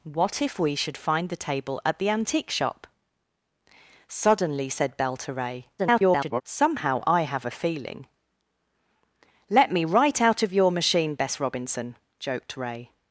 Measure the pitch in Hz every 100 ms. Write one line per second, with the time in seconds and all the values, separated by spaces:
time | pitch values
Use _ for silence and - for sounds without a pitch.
0 | 160 151 190 - 285 - 156 143 - 135
1 | - 156 175 175 - 139 135 135 - 160
2 | 196 214 220 311 - - 131 - - _
3 | _ _ _ _ _ _ _ - - -
4 | _ - 214 214 170 143 135 - 139 -
5 | 135 131 - 131 123 127 - - 196 240
6 | 190 175 139 - - - 302 302 147 127
7 | - 175 147 135 - - 170 160 117 -
8 | - _ _ _ _ _ _ _ _ _
9 | _ _ _ _ _ 220 - 175 160 202
10 | 285 - 233 214 214 190 185 175 165 175
11 | 156 147 135 - 135 127 123 - 120 120
12 | _ _ - 127 - - 127 117 120 _
13 | _